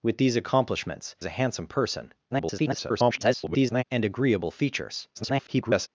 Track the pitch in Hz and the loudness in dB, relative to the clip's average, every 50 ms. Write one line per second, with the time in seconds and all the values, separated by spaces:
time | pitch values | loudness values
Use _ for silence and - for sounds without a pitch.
0 | - 117 110 - 131 127 117 117 - - - 131 127 - 107 - - 87 78 - | 2 0 2 4 2 4 4 2 0 4 4 4 4 4 -2 -4 -2 -6 -8 -8
1 | - - - _ 87 92 85 101 131 123 - - 82 - - 139 123 - - - | -12 -16 -14 _ -10 -8 -2 -2 -2 -2 -2 -6 -10 -4 -2 -2 -2 0 -2 -8
2 | - - _ _ _ _ 127 - - - - 98 156 143 - - - - 113 - | -10 -12 _ _ _ _ -4 -2 -2 -2 -2 -2 -2 -2 -2 -6 -2 -4 2 4
3 | 120 123 - - - - 254 - - - 160 143 135 120 123 127 127 _ 131 120 | 4 4 4 4 2 0 0 0 -4 -2 2 2 2 2 2 -2 -2 _ -2 0
4 | 107 104 95 117 131 131 107 92 85 - - - 147 135 - - 73 52 - - | 0 0 0 2 2 2 4 2 0 -4 -2 -2 -2 -2 -2 -6 -8 -8 -10 -12
5 | - _ _ - 107 - 135 139 - - - 131 - 117 104 95 - - | -12 _ _ -12 -4 -2 -2 -2 -2 0 -2 -2 2 2 0 0 2 -2